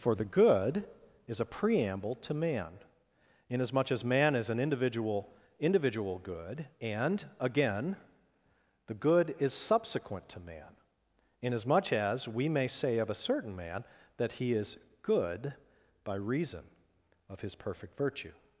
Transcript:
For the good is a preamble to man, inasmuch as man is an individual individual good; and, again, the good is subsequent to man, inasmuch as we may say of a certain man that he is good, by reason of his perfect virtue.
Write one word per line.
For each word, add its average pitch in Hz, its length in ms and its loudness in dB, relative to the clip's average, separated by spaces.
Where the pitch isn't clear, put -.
For 117 140 2
the 104 100 -2
good 160 600 4
is 117 120 -6
a 160 60 0
preamble 113 680 0
to - 180 -8
man, 123 460 -2
inasmuch 127 400 0
as 113 120 0
man 135 300 4
is 120 160 0
an 117 100 0
individual 117 720 0
individual 120 580 2
good; 90 480 -8
and, 120 420 -2
again, 127 580 0
the 113 80 -6
good 160 420 4
is 139 160 2
subsequent - 760 -2
to - 100 -14
man, 82 360 -16
inasmuch 123 500 2
as 107 340 0
we 123 220 0
may 139 180 2
say 120 300 0
of 110 140 0
a 104 100 -4
certain 240 340 -2
man 90 280 -8
that 117 240 -2
he 123 120 2
is 107 260 -2
good, 127 500 -2
by 101 120 -4
reason 104 480 -2
of 95 120 -14
his 104 120 -8
perfect - 420 -10
virtue. - 380 -4